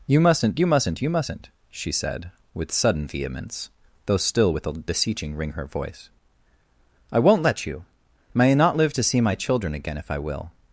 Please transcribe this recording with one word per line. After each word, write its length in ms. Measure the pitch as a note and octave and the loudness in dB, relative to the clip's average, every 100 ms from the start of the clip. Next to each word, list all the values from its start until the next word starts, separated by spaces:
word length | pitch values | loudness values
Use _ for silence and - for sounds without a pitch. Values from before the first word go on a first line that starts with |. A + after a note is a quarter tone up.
| - | 4
"You 120 | C#3+ | 4
mustn't, 380 | E3+ D#3 A2+ C3 | 6 4 0 2
you 80 | |
mustn't, 360 | F3 C#3+ F2+ D#2+ | 2 2 2 -2
you 80 | C#3 | -2
mustn't," 400 | E3+ - E2 - _ _ | -2 -4 -10 -16 _ _
she 220 | - - | -10 -6
said, 400 | - D2 - F2 _ _ | -4 -4 -6 -10 _ _
with 180 | F2+ D#2+ | -8 -4
sudden 360 | - A#2+ D#2+ C#2+ | 2 2 0 -4
vehemence, 640 | C#2+ C2+ C2 - - - _ _ _ - | -4 -4 -6 -10 -12 -14 _ _ _ -2
though 100 | G2 | 0
still 360 | - - G2+ | 2 2 2
with 140 | D2+ - | 2 -6
a 60 | |
beseeching 640 | D#2+ D#2+ E2 - G#2+ D2+ | -8 -6 -4 -4 -4 -6
ring 160 | D2+ D2+ | -6 -6
her 160 | D2 C#2 | -6 -8
voice. 420 | D2+ C#2 - - _ _ _ _ _ _ _ _ _ _ | -6 -8 -12 -20 _ _ _ _ _ _ _ _ _ _
"I 80 | A#2 | 2
won't 240 | D3 G#3+ | 4 4
let 240 | D#3 - - | 2 -2 -8
you. 180 | C#2 - _ _ _ _ | -10 -14 _ _ _ _
May 200 | A#2+ B2+ | 2 4
I 20 | |
not 220 | C#3 E3 D#3 | 6 4 2
live 160 | D#3 | 0
to 100 | C3+ | 0
see 180 | A2 B2 | 0 2
my 140 | A2+ | 2
children 400 | F#2+ - B2+ F#2 | 0 0 0 0
again 220 | D2 D#2 D2 | -4 -6 -8
if 120 | - | -6
I 100 | C#2+ | -6
will. 340 | D2 D2 E2 _ _ | -4 -6 -10 _ _